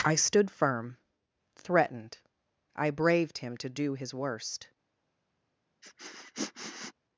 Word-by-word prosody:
I 155 +1 +5
stood 205 +6 +6
firm. 125 -7 -1 0.6
threatened. 115 -3 +1 0.6
I 150 - +1
braved 165 +2 +3
him 120 -1 -9
to 135 - -7
do 145 +2 -2
his 135 -1 -8
worst. 130 -4 -5
140 Hz, 90 wpm, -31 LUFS, 125-155 Hz, 0.6 s, stood